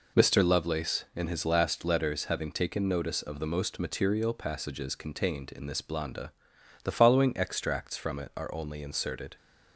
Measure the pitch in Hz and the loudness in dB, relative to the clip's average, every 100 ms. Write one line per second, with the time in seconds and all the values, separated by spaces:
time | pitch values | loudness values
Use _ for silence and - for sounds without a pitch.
0 | _ - - - 90 90 82 80 80 - | _ 6 6 6 6 4 2 -2 -2 -6
1 | - - 85 85 82 82 82 - 82 82 | -8 -6 -4 -2 2 2 2 0 0 2
2 | 76 76 - 85 78 - 87 104 98 90 | 2 -2 -4 -2 -4 -2 -2 0 0 0
3 | 80 - - 73 78 85 95 - 85 - | 0 -4 -6 -4 -2 0 -2 -4 -6 0
4 | 98 107 113 117 85 76 - 69 67 - | 2 2 0 -2 -6 -4 -6 -6 -6 -6
5 | - 73 95 73 67 - 71 67 - 78 | -8 -2 -2 -2 -8 -8 -6 -6 -4 -4
6 | 71 - 67 _ _ _ - - - - | -4 -6 -10 _ _ _ -20 -8 -6 6
7 | 120 131 135 - 92 - 80 69 - - | 8 8 2 0 -4 -2 -2 -4 -4 -8
8 | 80 71 69 - 80 80 76 73 71 - | -6 -6 -6 -8 -6 -6 -6 -6 -6 -4
9 | - 65 67 - _ _ _ | -4 -6 -10 -14 _ _ _